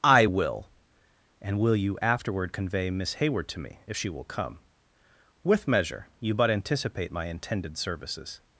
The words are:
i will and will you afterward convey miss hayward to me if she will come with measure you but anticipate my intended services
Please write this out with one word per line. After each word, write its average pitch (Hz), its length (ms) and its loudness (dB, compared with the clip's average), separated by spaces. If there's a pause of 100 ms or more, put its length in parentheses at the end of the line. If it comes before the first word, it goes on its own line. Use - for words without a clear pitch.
i 131 220 10
will 90 460 0 (720)
and 101 180 -2
will 113 160 4
you 98 260 0
afterward 101 520 0
convey 92 360 -2
miss 92 260 -4
hayward 127 340 -2
to - 100 -10
me 65 280 -12
if 110 100 -8
she 101 140 -6
will 73 140 -8
come - 360 -8 (840)
with 208 240 2
measure 90 400 0 (120)
you 110 140 -2
but 113 160 4
anticipate 107 640 -2
my 82 140 -4
intended 85 520 -6
services - 640 -8 (180)